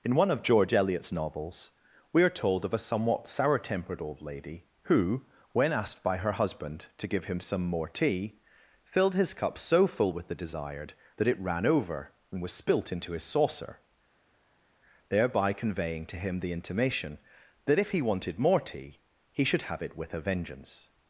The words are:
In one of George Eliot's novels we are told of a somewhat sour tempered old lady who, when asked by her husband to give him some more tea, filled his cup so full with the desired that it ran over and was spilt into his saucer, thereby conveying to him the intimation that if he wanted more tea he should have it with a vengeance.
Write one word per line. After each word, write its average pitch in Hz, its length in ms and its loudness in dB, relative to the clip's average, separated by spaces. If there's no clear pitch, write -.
In 123 120 0
one 185 160 4
of 123 120 0
George 104 300 6
Eliot's 95 400 2
novels 78 600 -4
we 165 100 8
are 175 120 2
told 95 280 2
of 92 80 -2
a 110 140 2
somewhat 110 420 0
sour 139 300 2
tempered 90 420 -4
old 76 220 -8
lady 73 440 -12
who, 117 420 2
when 147 220 2
asked - 280 -2
by 92 140 0
her 101 160 0
husband 90 540 -2
to 107 120 -6
give 92 180 -2
him 90 120 -2
some 90 280 0
more 85 220 -2
tea, 110 520 -2
filled 190 320 2
his 185 200 2
cup - 240 -2
so 180 280 6
full 98 280 0
with 85 140 -8
the 87 140 -6
desired 73 520 -6
that 107 120 2
it 120 120 2
ran 90 260 -2
over 92 480 0
and 90 120 -6
was 90 100 0
spilt - 380 0
into 87 220 -6
his 82 100 0
saucer, - 560 0
thereby 101 460 2
conveying 85 520 -4
to 92 120 -10
him 90 240 -4
the 90 100 -2
intimation 90 680 -4
that 151 160 4
if 202 120 -2
he 175 100 0
wanted 92 360 -2
more 156 220 4
tea 69 400 -8
he 139 140 0
should - 260 -2
have 82 100 -6
it 78 140 -8
with 80 180 -8
a 82 60 -4
vengeance. 78 680 -6